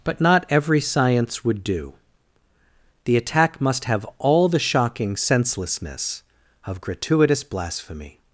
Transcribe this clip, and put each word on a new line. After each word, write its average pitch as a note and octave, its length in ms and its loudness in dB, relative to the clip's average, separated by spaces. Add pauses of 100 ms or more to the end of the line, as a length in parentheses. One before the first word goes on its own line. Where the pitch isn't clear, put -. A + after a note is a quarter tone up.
But - 180 -4
not F3 300 4
every D3+ 300 2
science B2 640 0
would G#2+ 200 0
do. D#2 300 -6 (1080)
The B2 120 2
attack D#3 440 0
must C3 260 -2
have A2 200 -2 (120)
all E3 300 4
the E3+ 120 2
shocking A#2 560 -2
senselessness - 1040 -4 (440)
of F#2 140 -8
gratuitous D3 640 0
blasphemy. E2 760 -10 (140)